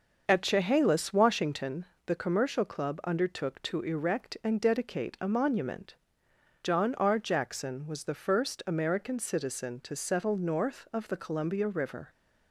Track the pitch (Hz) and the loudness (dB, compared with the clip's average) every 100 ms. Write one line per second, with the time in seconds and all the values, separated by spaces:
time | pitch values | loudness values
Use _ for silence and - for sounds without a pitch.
0 | _ _ - 190 - 196 185 285 262 160 | _ _ 2 4 6 2 4 4 6 4
1 | - 196 226 - 156 143 135 143 180 _ | 2 6 6 4 -2 -2 -4 -6 -8 _
2 | - 170 185 180 277 - 202 - 143 156 | -4 -2 2 2 2 0 -2 -2 -4 -4
3 | - 165 180 - 135 - - 165 - 156 | -2 0 0 0 -6 -6 -6 -4 -2 -2
4 | 165 226 - - 220 220 226 233 240 156 | 0 -2 -6 -6 -2 2 2 2 -2 -4
5 | 117 - 196 226 285 226 127 78 - - | -6 -4 -2 0 0 0 -2 -6 -12 -20
6 | _ _ _ _ _ _ - 175 214 - | _ _ _ _ _ _ 0 2 2 2
7 | 196 220 - 160 120 - 135 127 151 151 | 2 2 2 0 0 -6 -6 -6 -8 -6
8 | - 147 - 196 277 - - 160 160 190 | -6 -6 0 2 0 -6 -2 0 0 0
9 | - 254 - 170 139 - 127 123 - 143 | -2 -6 -2 -2 -2 -4 -8 -8 -8 -8
10 | - 180 214 202 175 156 247 - - 226 | -2 0 0 0 0 0 -2 -4 -8 -8
11 | 214 185 - 156 156 196 208 180 135 120 | -4 -8 -4 -2 -2 -2 -2 -2 -4 -6
12 | - _ _ _ _ | -12 _ _ _ _